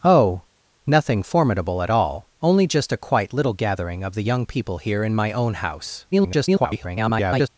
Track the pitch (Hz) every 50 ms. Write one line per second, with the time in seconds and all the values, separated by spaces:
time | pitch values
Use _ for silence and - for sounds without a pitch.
0 | - 180 185 151 113 95 90 92 - _ _ _ _ _ _ _ _ 139 143 156
1 | - - 120 101 92 - - 170 156 123 101 98 82 92 90 90 90 95 113 117
2 | 95 76 69 - - _ _ _ - 170 185 196 190 170 - 151 - - 127 -
3 | - - 139 113 101 - - 131 147 127 107 92 113 104 98 92 87 87 87 90
4 | 95 98 92 110 101 113 123 127 117 - - 131 107 - 92 82 - 113 104 104
5 | 107 110 110 110 107 110 92 123 120 117 104 - - 85 76 76 - - - -
6 | - _ 185 196 196 185 - 151 - - 190 196 127 - - - - 90 90 101
7 | 110 110 110 110 101 92 107 117 143 - _